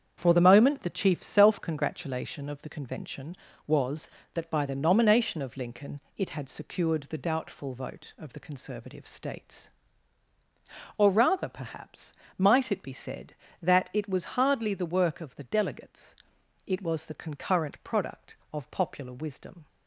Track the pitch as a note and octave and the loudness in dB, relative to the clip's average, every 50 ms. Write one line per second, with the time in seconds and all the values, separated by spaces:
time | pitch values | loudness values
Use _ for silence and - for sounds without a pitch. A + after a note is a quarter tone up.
0 | _ _ _ - - F3 D#3+ E3+ F3 F3+ G3 G#3 A3+ C4+ D4 - - - _ - | _ _ _ 0 2 4 6 8 8 10 10 10 8 6 2 0 -6 -6 _ 2
1 | - G3 F3+ - - - - G#3 G3+ G#3+ G#3+ - - - D#3+ C#3+ C#3+ C#3+ - - | 2 2 2 2 -2 0 6 8 8 8 6 2 -6 -6 -2 -2 -2 -4 -4 -6
2 | - D3 C3 B2+ C3 - - - C#3 C#3+ D3 C#3 - D3 - D3+ C#3 A#2+ C3+ - | -8 -6 -4 -4 -6 -6 -8 -8 -8 -8 -8 -8 -10 -10 -8 -8 -6 -6 -8 -8
3 | - - - - C3 D#3 F3+ _ - - - _ _ - D#3 D3 B2+ B2+ D3 E3 | -8 -10 -10 -10 -10 -12 -12 _ -18 -20 -20 _ _ 2 2 2 2 0 -2 -6
4 | - - - - - _ _ E3+ D#3 _ - D3+ C#3+ B2+ C3+ C#3 C#3+ D#3+ F#3 A3 | -8 -14 -18 -20 -20 _ _ -6 -4 _ 0 0 0 0 -2 0 4 4 4 6
5 | A#3 G#3+ G#3 A#3+ A3+ - - D#3+ C#3 B2+ - C#3 B2 A#2+ A#2 - C#3 C#3+ C#3+ C#3+ | 6 6 4 4 2 0 -4 -4 -6 -6 -4 -6 -6 -6 -6 -10 -10 -10 -10 -10
6 | _ _ _ - F#3+ - - D#3+ C#3 - - - D3+ _ - - E3+ D#3+ D#3+ D#3 | _ _ _ -4 -4 -4 -2 -8 -6 -6 -8 -10 -10 _ -2 0 2 2 2 0
7 | C3+ - - D3 - E3+ D#3+ D#3+ - - - - C#3+ C#3 B2+ A#2 C3 B2+ - - | -2 -6 -8 -4 -2 -2 -2 -2 -4 -6 -14 -10 -8 -8 -6 -6 -6 -8 -8 -12
8 | - - - - F3+ C3+ - D3+ - - D3 - - - B2+ A#2+ A#2 B2+ C3 B2+ | -18 -20 -16 -14 -14 -12 -12 -14 -10 -10 -10 -10 -8 -8 -10 -10 -10 -12 -14 -14
9 | - - - - - C#3+ - - _ - - - - - _ _ _ _ _ _ | -14 -12 -12 -8 -6 -8 -8 -8 _ -14 -14 -14 -14 -16 _ _ _ _ _ _
10 | _ _ _ _ _ _ _ _ _ _ _ _ _ _ - - - - - - | _ _ _ _ _ _ _ _ _ _ _ _ _ _ -18 -18 -18 -16 0 4
11 | G#3 G3+ F#3 G#3 B3 D4+ F#4+ - - B2+ - - B2+ - - - - _ - - | 4 6 6 6 4 4 2 0 -4 -8 -8 -10 -10 -10 -10 -14 -16 _ -16 -16
12 | - - - _ - - _ - F#3 G3 A#3 C4+ B3+ - - - - C#3 B2+ - | -16 -16 -18 _ -20 -20 _ 2 4 6 6 4 2 0 -4 -4 -4 -12 -12 -10
13 | - C#3 G#2+ - B2+ D3+ - _ _ - - _ - E3 F3+ F#3 F#3 - - G#3+ | -8 -10 -10 -10 -12 -16 -20 _ _ -20 -20 _ 2 4 4 4 2 2 -2 -2
14 | G3+ - F#3+ F#3 - - - - C4 C#4 C#4 A3+ A3+ G#3+ G3 E3 F3+ D#3+ E3 F#3 | -2 0 -2 -2 -2 -2 -2 0 2 2 2 0 0 -4 -2 -2 -4 -2 2 2
15 | F#3 E3 - - E3 C3+ - - C3+ - - G#3+ G3+ D#3 - - - - _ - | 2 2 0 -4 -12 -12 -10 -14 -6 0 0 2 2 0 -4 -8 -14 -16 _ -20
16 | - - - _ _ _ _ _ _ _ _ _ _ - F#3+ F3 - E3 E3 D#3 | -20 -20 -20 _ _ _ _ _ _ _ _ _ _ -4 -4 -2 0 -2 -2 -2
17 | - - D#3 - - D#3+ D3 - - - F#3+ F3 D#3 C#3+ - - _ - - G#3+ | -4 -8 -12 -10 -8 -10 -10 -8 -2 0 0 0 0 -2 -8 -14 _ -2 -2 -2
18 | - B2 - _ _ - - _ _ _ - D3+ - _ - - F#3 - - - | -2 -2 -10 _ _ -20 -20 _ _ _ -8 -8 -8 _ -2 -2 -2 -2 -2 -12
19 | C3 B2 B2+ B2+ D#3 D#3 C3+ - - - - E3+ D3+ _ _ _ _ | -10 -10 -8 -8 -8 -8 -8 -10 -16 -16 -16 -18 -20 _ _ _ _